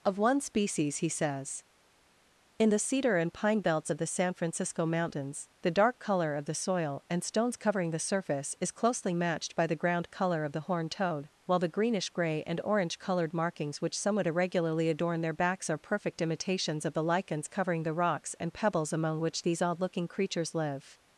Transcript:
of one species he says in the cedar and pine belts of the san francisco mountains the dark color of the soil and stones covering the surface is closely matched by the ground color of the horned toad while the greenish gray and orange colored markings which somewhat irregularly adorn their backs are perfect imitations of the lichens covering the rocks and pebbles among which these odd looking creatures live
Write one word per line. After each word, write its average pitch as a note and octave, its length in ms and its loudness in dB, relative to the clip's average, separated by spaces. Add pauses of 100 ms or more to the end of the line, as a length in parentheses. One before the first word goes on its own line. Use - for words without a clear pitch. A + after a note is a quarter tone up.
of G3 140 2
one B3 240 4
species F3 560 0
he E3 120 0
says C#3 540 -4 (920)
in A3 140 8
the G#3 80 4
cedar C4 380 2
and E3+ 140 2
pine G#3+ 300 2
belts E3 300 0
of D#3 80 0
the E3 80 -2
san F3+ 260 0
francisco E3+ 540 -2
mountains E3 640 -4 (100)
the F3 180 0
dark A3+ 200 4
color E3+ 380 0
of D3 100 -4
the D#3 80 -4
soil D#3 560 -2
and F3 120 0
stones A#3 360 0
covering G3 320 0
the D#3+ 100 -4
surface D#3 600 -2
is F3+ 100 -2
closely A3 420 0
matched E3+ 420 -2
by E3+ 100 2
the D#3+ 100 0
ground F3 340 -2
color F3 360 0
of C#3+ 80 -6
the D#3+ 80 -4
horned E3 320 -2
toad D#3 380 -2 (160)
while F3+ 120 4
the E3+ 160 0
greenish G#3+ 360 0
gray D#3 340 0
and E3+ 160 -2
orange G3 400 0
colored E3+ 340 0
markings D#3+ 460 -2
which - 180 -2
somewhat G3+ 300 2
irregularly E3 600 2
adorn E3 320 0
their E3 120 0
backs F3+ 360 0
are D#3 100 0
perfect - 440 -4
imitations E3 640 -2
of D#3+ 80 -2
the D#3+ 100 0
lichens E3+ 460 0
covering F3 340 -2
the D#3 120 -2
rocks E3+ 440 0
and E3+ 160 -4
pebbles F3+ 380 0
among D#3+ 260 0
which D#3+ 240 -2
these E3+ 180 0
odd F3 200 0
looking F3+ 260 -2
creatures F3 480 -4
live D3 460 -4 (160)